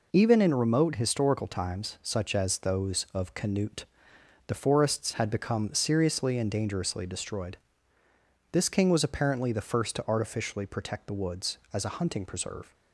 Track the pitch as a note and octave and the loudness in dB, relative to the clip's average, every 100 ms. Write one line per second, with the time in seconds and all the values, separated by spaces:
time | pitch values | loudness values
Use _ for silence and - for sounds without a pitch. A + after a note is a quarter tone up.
0 | _ F3 A3+ A#3 F#3+ C3 A#2 A#2+ E3 A2 | _ 4 8 8 6 4 4 4 2 2
1 | A#2 - C#3 C3+ G2 - F2+ F2+ G#2+ - | -2 2 2 2 -2 -4 -4 -4 -8 -10
2 | - A#2 G#2 G2+ F#2+ - F#2+ F#2+ F#2+ F2+ | -4 -2 0 -2 0 -2 0 0 -2 -4
3 | - F#2+ F#2 - G#2+ G2+ G#2 - - _ | -4 -6 -6 -4 -2 -2 -2 -6 -16 _
4 | _ - - _ - - C#3 C#3+ D3 - | _ -20 -20 _ -8 -2 4 4 4 0
5 | - - A2 A2 - A2+ G#2+ - - D#3 | -4 -2 -2 -2 -2 -2 -2 -2 0 2
6 | D#3+ - C3 B2 G#2+ G#2+ G#2+ G2 F2+ - | 2 2 -2 0 -2 0 -2 -2 -4 -6
7 | F2+ F#2+ - G#2 F2+ F#2 _ _ _ _ | -8 -8 -6 -6 -8 -12 _ _ _ _
8 | _ _ _ _ _ E3+ - - F#3 E3 | _ _ _ _ _ 0 2 2 4 4
9 | D3 - C#3+ B2+ B2 G#2+ - A#2+ A2 - | 2 0 0 0 -2 -2 -2 -2 -2 -4
10 | - A2 A2 A#2 - - G2+ - - G#2 | -2 0 0 -4 -6 -6 -6 -8 -8 -10
11 | - G2+ F#2 F2+ - - _ G#2 G2 - | -8 -6 -4 -4 -8 -8 _ -6 -6 -4
12 | F3 G#2+ F#2 F2 - - - _ _ | -4 -4 -6 -8 -8 -10 -16 _ _